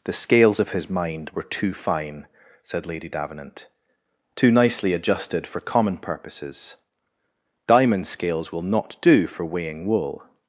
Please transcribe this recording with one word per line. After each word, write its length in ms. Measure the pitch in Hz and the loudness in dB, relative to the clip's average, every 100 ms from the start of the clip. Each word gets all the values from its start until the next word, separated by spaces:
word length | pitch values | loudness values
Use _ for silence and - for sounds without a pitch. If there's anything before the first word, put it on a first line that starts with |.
"The 80 | - | -4
scales 480 | 95 - 120 113 104 | -4 2 6 6 4
of 100 | 101 | -2
his 200 | 92 78 | -4 -4
mind 420 | 92 85 80 76 | -4 -4 -6 -8
were 120 | 82 | -10
too 300 | - - 98 | -8 -4 -4
fine," 540 | 92 - 80 76 73 - _ _ _ | -4 -4 -4 -6 -12 -18 _ _ _
said 220 | - 87 82 | -8 -8 -6
Lady 240 | 80 80 | -10 -8
Davenant, 580 | 76 73 76 69 - - _ _ _ _ _ _ - | -8 -8 -10 -16 -18 -20 _ _ _ _ _ _ 2
"too 140 | 123 | 4
nicely 420 | 120 120 - 98 | 6 4 2 0
adjusted 520 | 87 - 92 - 85 - | 0 0 -2 -2 -4 -6
for 140 | 87 | -10
common 380 | - 120 107 87 | 0 0 2 -2
purposes; 760 | - 80 - - 71 69 - - _ _ _ _ _ _ _ _ - | -8 -10 -8 -8 -8 -6 -6 -8 _ _ _ _ _ _ _ _ 4
diamond 400 | 120 131 98 85 | 6 6 2 -2
scales 440 | - 87 82 82 | -2 -2 -2 -4
will 100 | 85 | -6
not 340 | 90 107 - - | -2 -2 -4 2
do 260 | 175 135 80 | 6 6 4
for 160 | - | -6
weighing 420 | 85 87 80 78 92 | -6 -4 -6 -6 -2
wool. 380 | 110 71 - - _ | -2 -2 -8 -16 _